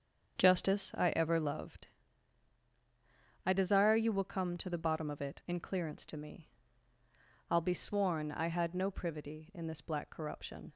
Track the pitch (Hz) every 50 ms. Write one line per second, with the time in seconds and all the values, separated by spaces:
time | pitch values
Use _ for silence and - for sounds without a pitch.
0 | _ _ _ _ _ _ _ - - 185 185 180 - 190 196 202 - - - -
1 | 180 165 - - 160 156 170 165 156 147 147 156 - 165 - - - - _ _
2 | _ _ _ _ _ _ _ _ _ _ _ _ _ _ _ _ _ _ _ _
3 | _ _ _ _ _ _ _ _ _ 185 185 185 190 180 202 196 202 214 220 226
4 | 220 226 202 196 190 - - 196 185 180 175 170 - 180 170 170 165 160 156 -
5 | 156 151 147 - 143 139 - - _ - 175 175 - - 196 185 170 156 151 -
6 | - - - 147 151 151 - - 151 _ _ _ _ _ _ _ _ _ _ _
7 | _ _ _ _ - _ _ _ _ _ 170 170 165 180 180 - - - 208 202
8 | 202 185 165 156 151 151 - - 160 170 165 175 175 170 170 180 185 196 190 -
9 | - 170 151 156 147 143 156 156 160 156 - 175 165 160 160 - - - 156 147
10 | - _ - - 156 151 - - - - - - - 151 -